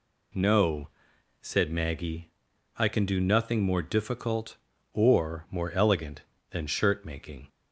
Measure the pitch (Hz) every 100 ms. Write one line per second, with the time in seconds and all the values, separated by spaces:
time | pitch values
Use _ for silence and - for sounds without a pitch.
0 | _ _ _ 92 98 110 87 76 71 _
1 | _ _ _ _ - 98 85 82 82 80
2 | 85 82 82 _ _ _ _ - 110 113
3 | 98 95 92 110 - 113 95 90 80 110
4 | - 117 117 113 110 - _ _ _ 107
5 | 117 107 80 80 - 92 85 90 107 90
6 | 78 73 _ _ _ 90 76 - 101 101
7 | 82 71 - 69 71 _ _